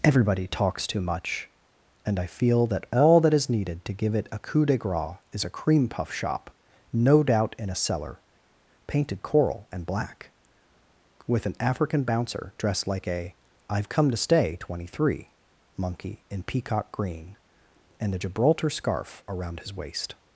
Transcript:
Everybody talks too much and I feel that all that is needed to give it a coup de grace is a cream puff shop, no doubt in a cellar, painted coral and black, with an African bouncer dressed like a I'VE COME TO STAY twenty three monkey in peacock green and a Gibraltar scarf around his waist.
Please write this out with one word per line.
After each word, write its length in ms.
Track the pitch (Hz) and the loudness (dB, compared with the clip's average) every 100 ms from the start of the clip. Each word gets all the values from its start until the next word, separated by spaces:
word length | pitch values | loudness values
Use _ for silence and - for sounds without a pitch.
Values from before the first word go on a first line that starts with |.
Everybody 440 | 151 131 104 95 92 | 6 6 4 2 -2
talks 400 | - 98 - - | 0 0 0 -4
too 140 | 107 | -2
much 460 | 90 87 - - - _ _ _ _ _ | -2 -4 -4 -8 -10 _ _ _ _ _
and 140 | - 95 | -4 -2
I 80 | |
feel 400 | 87 - 120 120 | -4 0 2 4
that 220 | 117 98 - | 2 0 0
all 280 | 120 151 165 | 4 8 8
that 160 | 160 | 6
is 160 | 151 131 | 2 2
needed 340 | 113 90 85 | 0 -2 -6
to 80 | - | -8
give 220 | 98 107 | -2 0
it 120 | 107 - | 0 -4
a 80 | - | -10
coup 260 | - 151 | -2 0
de 100 | 143 | 2
grace 420 | 135 101 85 78 92 _ | 2 0 -2 -4 -10 _
is 140 | 101 | -8
a 40 | - | -6
cream 380 | - - 156 120 | -2 4 4 4
puff 240 | - - | -2 -6
shop, 380 | - 85 67 - _ _ _ _ | -4 -4 -6 -8 _ _ _ _
no 300 | 117 120 151 | 2 6 6
doubt 340 | 139 110 110 - | 6 2 2 -4
in 100 | 101 | -6
a 60 | |
cellar, 440 | 90 - 82 73 58 _ _ _ _ _ _ - | -4 -2 -2 -6 -12 _ _ _ _ _ _ -4
painted 380 | 147 143 98 | -2 -2 -4
coral 420 | - 151 110 69 - | 2 2 2 -2 -8
and 160 | 90 85 | -8 -4
black, 420 | 98 110 - - _ _ _ _ _ _ _ _ _ - | -4 -4 -10 -20 _ _ _ _ _ _ _ _ _ -2
with 200 | 117 - | 0 0
an 100 | - | -2
African 460 | 127 127 147 151 | -2 0 0 0
bouncer 500 | 123 117 120 - 98 - | 0 0 -2 -6 -10 -4
dressed 280 | 107 92 - | -2 0 -2
like 220 | 95 - | -4 -2
a 260 | 87 87 _ _ _ - | -4 -6 _ _ _ -4
I'VE 200 | 104 104 | -4 0
COME 240 | - 151 | 2 2
TO 40 | 117 | 2
STAY 440 | - 165 92 85 | 4 4 4 -2
twenty 380 | - 87 90 - | -8 -8 -8 -2
three 320 | 151 78 - _ _ _ _ - | 0 0 -8 _ _ _ _ -6
monkey 460 | 92 85 98 101 _ | -6 -4 -10 -12 _
in 140 | 104 | -8
peacock 500 | - 131 - 107 - | -4 -6 -2 -4 -2
green 460 | - 98 82 85 98 _ _ _ _ _ _ | -4 -4 -6 -14 -18 _ _ _ _ _ _
and 160 | 104 | -4
a 40 | 92 | -2
Gibraltar 520 | 92 95 127 160 156 | -4 2 2 2 -2
scarf 540 | - - 78 - - - | -2 -2 -4 -6 -16 -10
around 320 | 92 87 87 | -8 -6 -8
his 120 | - | -10
waist. 440 | 98 76 - - - _ | -12 -10 -10 -10 -14 _